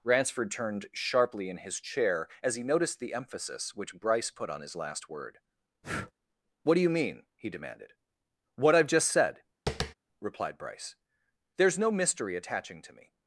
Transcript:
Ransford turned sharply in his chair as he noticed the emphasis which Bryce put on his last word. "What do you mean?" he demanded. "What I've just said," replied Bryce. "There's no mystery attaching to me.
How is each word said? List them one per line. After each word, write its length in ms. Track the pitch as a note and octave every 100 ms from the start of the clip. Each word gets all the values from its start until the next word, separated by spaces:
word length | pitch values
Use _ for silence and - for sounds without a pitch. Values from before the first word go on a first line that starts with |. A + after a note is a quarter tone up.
Ransford 460 | A#2 B2 C3 - G#2+
turned 380 | - A2+ G#2 -
sharply 560 | - - B2+ B2 G#2 F#2
in 80 | F2
his 220 | F#2+ -
chair 480 | - C#3 G#2+ E2+ D#2+ -
as 140 | C3
he 80 | A#2
noticed 360 | B2 D#3+ E3+ -
the 140 | B2
emphasis 640 | A#2 - - - B1 -
which 240 | - G2 F2+
Bryce 320 | A2 A2+ -
put 180 | - G2
on 120 | D2
his 140 | D2
last 340 | E2+ D2+ D2+ -
word. 280 | D2+ B1+ - _ _ _ _ - - - _ _ _ _ _
"What 120 | D3
do 60 | E3+
you 100 | F3
mean?" 340 | E3 B2 A#1+ _ _
he 120 | A2
demanded. 440 | E2+ C#2 A1 G1+ _ _ _ _ _ _
"What 200 | - D3
I've 120 | E3 D3
just 220 | D#3+ -
said," 340 | D#3+ F#2+ - _ _ - - - - _ _
replied 380 | G2+ - E2 D2+
Bryce. 380 | B1 - - - _ _ _ _ _ -
"There's 220 | F#3 F3
no 120 | A3
mystery 460 | G#3 F3 - G#2 F2
attaching 460 | - G#2 - E2+
to 100 | -
me. 180 | A1+ - _